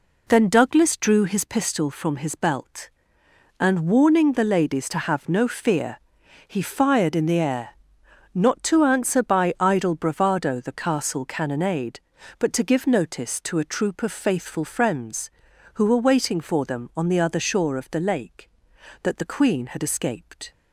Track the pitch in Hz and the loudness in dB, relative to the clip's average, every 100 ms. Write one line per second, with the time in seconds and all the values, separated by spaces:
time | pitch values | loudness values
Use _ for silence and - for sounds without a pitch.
0 | _ _ _ 226 208 226 254 311 330 - | _ _ _ 4 6 4 6 4 2 0
1 | 214 214 190 202 - 233 - - 151 - | 2 2 2 -2 -2 -4 -4 -4 -4 -4
2 | 165 143 151 - 175 160 - - - _ | -4 -4 -6 -2 -2 -2 -8 -20 -20 _
3 | _ _ _ _ _ _ 190 185 160 233 | _ _ _ _ _ _ 0 0 2 4
4 | 311 320 302 247 214 185 147 135 - 170 | 6 6 4 2 2 2 2 -2 -4 -6
5 | - 151 - 180 240 - - 170 120 - | -2 -4 0 0 0 0 0 0 -2 -10
6 | _ _ _ - _ 202 170 - 277 269 | _ _ _ -20 _ -6 -6 0 2 4
7 | 165 165 156 170 156 123 113 _ _ _ | 2 0 0 0 0 -4 -8 _ _ _
8 | _ - _ 185 220 - - 320 285 262 | _ -20 _ 0 0 0 0 4 4 2
9 | 240 262 233 190 180 - 185 196 185 160 | 0 -2 2 2 2 2 2 2 0 0
10 | 160 151 196 185 156 123 131 - 180 151 | -2 0 0 2 -2 -4 -8 -6 -4 -2
11 | - 143 131 - 151 143 190 165 117 - | -4 -6 -8 -6 -4 -2 -2 -2 -6 -10
12 | _ _ - - 233 - 202 254 - 240 | _ _ -20 -4 -2 -2 2 2 4 2
13 | 160 - 120 - - 170 151 - 208 185 | 0 -6 -8 -8 -4 -4 -4 -2 -4 -2
14 | 214 - 214 185 - - 151 - 233 147 | -8 -4 -2 -2 -4 -8 -6 -2 -2 -2
15 | 113 - - _ _ _ - - 208 240 | -8 -12 -12 _ _ _ -18 -2 2 2
16 | 254 262 - 175 - 160 131 123 123 - | 4 2 0 -6 -2 -2 -2 -6 -8 -4
17 | 170 180 165 170 - 208 160 131 - 165 | 0 2 0 -2 -2 0 0 -4 -6 -4
18 | 190 165 107 - _ _ _ _ - - | -2 -4 -8 -20 _ _ _ _ -20 -6
19 | 185 - - - 285 143 123 - 151 - | -6 -4 -10 0 0 2 -6 -8 -6 -4
20 | 143 113 _ - - _ _ | -6 -6 _ -20 -20 _ _